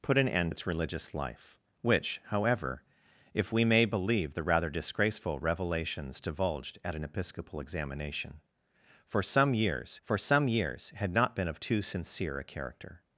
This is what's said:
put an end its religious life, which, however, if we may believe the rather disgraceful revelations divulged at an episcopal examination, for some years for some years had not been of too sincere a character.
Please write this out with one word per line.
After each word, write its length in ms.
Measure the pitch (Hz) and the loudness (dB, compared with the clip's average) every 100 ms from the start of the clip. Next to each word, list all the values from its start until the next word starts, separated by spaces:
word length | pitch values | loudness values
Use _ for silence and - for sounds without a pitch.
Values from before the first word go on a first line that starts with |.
put 160 | - 135 | 4 4
an 100 | 131 | 4
end 260 | 90 85 | 2 0
its 180 | - - | -2 -2
religious 460 | 82 82 80 - | 0 -2 -4 -6
life, 440 | 80 67 57 - _ _ _ | -6 -6 -8 -20 _ _ _
which, 400 | 117 90 - - - | 2 4 2 -8 -4
however, 560 | 104 107 120 69 65 _ _ _ _ _ | 0 2 0 -2 -8 _ _ _ _ _
if 180 | - - | -2 0
we 120 | 113 | 4
may 200 | 113 113 | 6 6
believe 500 | 113 98 95 113 78 | 6 2 2 0 0
the 80 | 85 | -2
rather 280 | 78 85 82 | 2 2 2
disgraceful 680 | 78 - - 107 107 87 71 | -2 -4 0 0 0 -4 -2
revelations 840 | 80 85 87 85 78 - 69 65 | 0 0 0 -2 -2 -6 -8 -8
divulged 580 | - 78 92 73 - - | -8 -2 -2 -2 -8 -8
at 100 | 90 | -6
an 100 | 78 | -6
episcopal 560 | 76 - 90 - - 78 | -6 -6 -6 -8 -10 -10
examination, 800 | 71 85 71 69 73 - - 71 _ _ _ _ _ _ _ | -6 -4 -4 -4 -6 -6 -10 -14 _ _ _ _ _ _ _
for 160 | - | -2
some 320 | - 139 139 | 2 2 4
years 460 | 113 107 65 - - | 4 2 0 -6 -10
for 160 | - 104 | -2 -2
some 300 | - 143 139 | 2 2 4
years 440 | 113 80 62 - - | 2 0 -4 -12 -4
had 180 | 98 | 0
not 220 | 92 123 - | 2 2 0
been 120 | 87 | -4
of 120 | 78 | -4
too 220 | - 110 | 0 0
sincere 580 | 95 92 82 - 85 69 | 0 -4 -4 -4 -4 -4
a 40 | |
character. 600 | 69 - 65 - - 85 _ | -8 -8 -8 -10 -18 -18 _